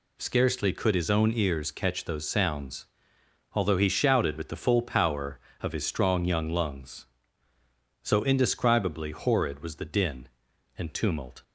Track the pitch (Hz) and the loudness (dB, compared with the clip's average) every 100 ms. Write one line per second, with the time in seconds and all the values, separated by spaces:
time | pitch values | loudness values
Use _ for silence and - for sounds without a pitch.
0 | _ _ - 123 127 - 101 - 113 92 | _ _ -2 2 2 2 -2 2 0 2
1 | 80 104 110 117 98 80 73 - 95 - | 2 4 4 2 0 0 -4 -2 -2 -2
2 | - 78 - 104 90 73 69 - - _ | -6 -6 -2 0 0 -2 -8 -12 -16 _
3 | _ _ _ _ _ 107 95 95 98 - | _ _ _ _ _ 0 2 4 2 2
4 | 139 131 85 76 78 82 - 120 120 110 | 2 4 2 -2 -8 -2 2 2 2 0
5 | 87 73 71 69 _ _ 98 76 - - | 2 0 -6 -8 _ _ -6 -4 -6 0
6 | 98 90 90 85 80 85 78 67 65 - | 2 2 0 0 0 -2 -2 -6 -16 -18
7 | - _ _ _ _ _ _ _ _ _ | -20 _ _ _ _ _ _ _ _ _
8 | - 107 135 135 123 - 120 117 95 76 | 0 0 2 2 2 2 2 4 0 -4
9 | 78 76 - 110 76 69 82 - 80 104 | -8 -4 0 2 0 -4 -8 -8 -4 0
10 | 87 65 65 _ _ _ _ - 80 - | 0 -4 -14 _ _ _ _ -8 -8 -2
11 | 107 78 64 - _ | -2 -2 -6 -16 _